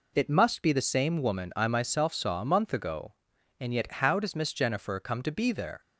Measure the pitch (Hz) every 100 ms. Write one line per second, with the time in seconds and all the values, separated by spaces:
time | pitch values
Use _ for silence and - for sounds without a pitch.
0 | _ - 139 151 233 - 160 135 - 131
1 | 143 165 123 95 90 - 113 120 120 -
2 | 160 - 104 90 120 185 220 120 87 78
3 | - _ _ _ _ _ 123 120 - -
4 | 135 185 202 151 156 - 123 107 - 95
5 | - 120 151 151 247 175 80 - _